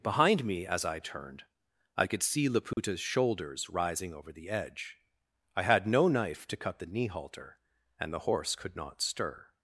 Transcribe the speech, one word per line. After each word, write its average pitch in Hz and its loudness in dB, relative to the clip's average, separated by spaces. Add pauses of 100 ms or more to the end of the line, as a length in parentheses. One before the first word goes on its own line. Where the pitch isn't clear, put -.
Behind 147 6
me, 92 -2
as 87 0
I 82 -2
turned, 69 -10 (520)
I 95 4
could 98 -2
see 143 2
Laputa's 107 0
shoulders 85 0
rising 87 -2
over 76 -14
the 80 -12
edge. 85 -6 (580)
I 95 2
had 98 6
no 127 6
knife 113 0
to 104 -6
cut - -6
the 87 -8
knee 113 -2
halter, 69 -10 (400)
and 78 -2
the 82 -4
horse - 0
could 90 -8
not 73 -8
stir. - -4 (140)